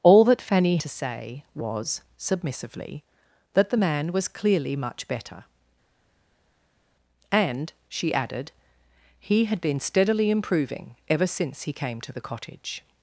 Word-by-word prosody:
All 200 +6 +12
that 250 +1 +6
Fanny 180 -4 +4
to 150 - -5
say 125 -1 -7
was, 110 0 -3
submissively, 150 -5 -5 0.5
that 195 +1 +5
the 235 -4 +3
man 160 -3 +1
was 190 0 0
clearly 190 -9 +1
much 125 -4 -6
better; - - -7 1.8
and, 135 +6 +2
she - - -2
added, - - -3 0.7
he 215 +2 +3
had 215 -4 -2
been 145 -4 -1
steadily 215 +5 +3
improving 175 - -1
ever 155 +4 +4
since 165 -5 -4
he 150 - -4
came 125 -5 -6
to - - -10
the - - -9
cottage. - - -9
165 Hz, 135 wpm, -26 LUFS, 140-195 Hz, 1.8 s, All